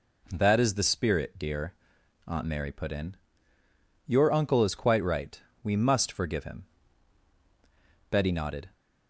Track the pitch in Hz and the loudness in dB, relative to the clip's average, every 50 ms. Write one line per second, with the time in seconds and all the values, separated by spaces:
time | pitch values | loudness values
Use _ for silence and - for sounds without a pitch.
0 | _ _ _ _ _ - 95 80 98 101 107 117 123 110 95 101 92 - - - | _ _ _ _ _ -12 -4 2 4 4 6 6 4 2 0 0 -2 -2 -2 0
1 | - 113 98 82 69 - _ - 76 76 73 73 76 85 _ _ _ _ _ _ | 2 2 2 2 0 -4 _ -8 -6 -4 -4 -4 -6 -8 _ _ _ _ _ _
2 | _ _ _ _ _ - 85 78 - 80 78 73 71 71 69 - 80 71 76 73 | _ _ _ _ _ -8 -6 -4 -4 -4 -4 -4 -6 -6 -8 -8 -8 -8 -6 -8
3 | 78 90 101 _ _ _ _ _ _ _ _ _ _ _ _ _ _ _ _ _ | -8 -10 -12 _ _ _ _ _ _ _ _ _ _ _ _ _ _ _ _ _
4 | _ - 117 131 147 156 - 156 156 - 139 123 110 95 - - - 120 113 110 | _ 0 2 4 4 4 4 0 0 2 4 4 4 2 0 0 2 2 2 2
5 | 87 90 82 73 71 71 - - _ _ _ _ - 104 104 101 113 131 135 120 | 2 0 -2 -2 -4 -8 -16 -20 _ _ _ _ -4 -2 0 0 2 2 2 0
6 | - - - - 90 78 80 76 - - - - 92 _ _ _ _ _ _ _ | -2 -4 -4 -6 -4 -4 -4 -6 -6 -8 -14 -14 -18 _ _ _ _ _ _ _
7 | _ _ _ _ _ _ _ _ _ _ _ _ _ _ _ _ _ _ _ _ | _ _ _ _ _ _ _ _ _ _ _ _ _ _ _ _ _ _ _ _
8 | _ _ - 101 92 92 87 82 76 73 73 73 - - _ _ _ _ _ _ | _ _ 0 2 2 2 0 0 -2 -4 -6 -8 -12 -14 _ _ _ _ _ _
9 | _ | _